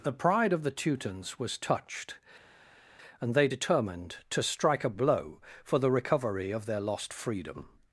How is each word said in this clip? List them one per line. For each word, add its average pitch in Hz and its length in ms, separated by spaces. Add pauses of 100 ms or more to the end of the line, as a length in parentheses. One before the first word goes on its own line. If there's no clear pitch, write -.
The 143 80
pride 196 400
of 165 120
the 143 80
Teutons 110 680
was 117 220
touched, - 580 (1040)
and 120 140
they 143 140
determined 113 720 (140)
to 156 120
strike - 400
a 135 60
blow 101 520 (220)
for 151 160
the 131 100
recovery 117 640
of 110 140
their 107 160
lost 104 320
freedom. 76 560 (240)